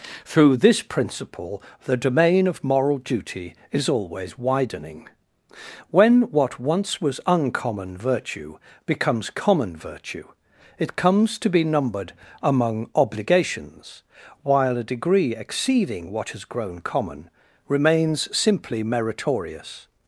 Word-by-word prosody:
Through 145 -4 +6
this - - +6
principle - - -6 0.2
the 130 - 0
domain 170 +9 +4
of 180 - -4
moral 135 +1 +2
duty 105 -9 -7 0.2
is - - -1
always 95 +4 -4
widening. 125 - -3 0.8
When 230 +8 +7
what 140 -5 0
once 165 +12 -2
was 145 -5 -2
uncommon 115 - -1
virtue 100 -10 -4 0.3
becomes 110 -4 -1
common 145 - 0
virtue, 80 - -12 0.5
it - - -4
comes 210 +5 +3
to 220 - 0
be 175 -3 +3
numbered 125 - -2 0.3
among 115 -5 0
obligations, 110 - 0 0.4
while 135 -3 +2
a 120 - -4
degree 130 - 0
exceeding 200 - -2
what - - -5
has - - -11
grown 100 -8 -7
common, - - -5 0.4
remains 155 +2 +2
simply 160 - +1
meritorious. 115 -1 -4
135 Hz, 115 wpm, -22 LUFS, 110-165 Hz, 0.8 s, When